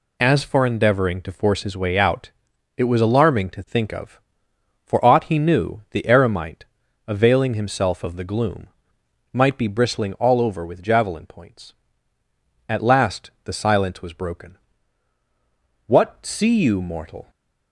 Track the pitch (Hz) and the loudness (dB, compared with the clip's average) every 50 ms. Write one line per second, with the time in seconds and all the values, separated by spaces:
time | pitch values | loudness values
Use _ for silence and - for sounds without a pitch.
0 | _ _ _ _ 123 127 143 143 - - - 139 131 123 120 107 110 107 101 98 | _ _ _ _ 2 4 4 2 0 0 0 0 2 2 2 2 2 2 2 2
1 | 95 90 90 92 - 95 90 _ - 104 98 - - 104 92 95 92 90 90 98 | 0 -2 -2 -4 -8 -10 -8 _ 0 0 0 0 -4 -8 -6 -4 -2 0 2 2
2 | 101 92 - - - - _ _ _ _ _ _ _ _ _ - 123 120 123 113 | 2 2 2 -2 -10 -20 _ _ _ _ _ _ _ _ _ -4 -2 0 2 2
3 | 113 110 117 135 151 165 139 107 95 - - - 95 _ - 120 110 104 - - | 2 4 4 4 4 4 4 0 -4 -4 -8 -12 -16 _ -4 -4 -4 -4 -8 -12
4 | - - - _ _ _ _ _ _ _ _ _ _ _ _ _ _ _ - - | -12 -14 -18 _ _ _ _ _ _ _ _ _ _ _ _ _ _ _ -2 4
5 | - 120 131 156 - - 165 151 151 165 165 120 80 85 - 107 - _ - 104 | 6 6 6 4 2 0 -2 0 2 2 2 2 0 -4 -8 -12 -18 _ -8 -6
6 | - - 117 135 135 117 104 87 80 80 - _ - _ _ _ _ _ _ _ | 0 4 4 4 4 2 0 -4 -6 -8 -12 _ -20 _ _ _ _ _ _ _
7 | _ - 104 98 113 117 127 135 135 131 117 107 104 98 - - 98 92 87 - | _ -8 -2 2 4 4 4 4 2 0 -2 -4 -6 -8 -4 -2 -2 -2 -2 -4
8 | - 90 87 90 92 90 101 113 120 95 - 90 85 _ _ _ _ _ _ _ | -8 -10 -10 -10 -8 -6 -4 -4 -4 -4 -6 -10 -16 _ _ _ _ _ _ _
9 | _ _ _ _ _ _ - 117 131 139 131 - 123 104 101 117 123 117 - - | _ _ _ _ _ _ -2 0 0 0 0 -2 -6 -4 0 -2 -2 -2 -2 -6
10 | 110 98 95 _ 120 123 127 123 120 113 92 85 85 85 87 - 90 104 113 117 | -6 -6 -6 _ 0 0 0 0 0 -2 -4 -6 -10 -10 -12 -10 -2 0 0 0
11 | 113 98 82 78 85 _ - - 82 - _ - - - _ _ _ _ _ _ | 0 -2 -6 -10 -14 _ -20 -20 -20 -20 _ -20 -20 -20 _ _ _ _ _ _
12 | _ _ _ _ _ _ _ _ _ _ _ _ _ - 110 104 107 117 127 139 | _ _ _ _ _ _ _ _ _ _ _ _ _ -6 -6 -2 2 2 2 2
13 | 127 101 - - - - _ _ _ - 95 - - 107 107 101 98 92 92 - | 2 -2 -4 -10 -18 -20 _ _ _ -12 -10 -2 0 2 2 2 0 -2 -6 -10
14 | - 85 85 - 92 85 87 _ - 82 90 _ _ _ _ _ _ _ _ _ | -14 -16 -10 -8 -8 -8 -8 _ -14 -20 -20 _ _ _ _ _ _ _ _ _
15 | _ _ _ _ _ _ _ _ _ _ _ _ _ _ _ _ _ - 113 156 | _ _ _ _ _ _ _ _ _ _ _ _ _ _ _ _ _ 4 4 4
16 | 226 - _ _ - - - - 208 226 240 220 180 120 104 95 90 87 82 80 | 4 2 _ _ -14 -12 -4 -2 0 2 2 2 2 2 0 0 -4 -6 -8 -10
17 | 80 - - - - _ _ _ _ _ _ _ _ _ | -10 -12 -16 -18 -18 _ _ _ _ _ _ _ _ _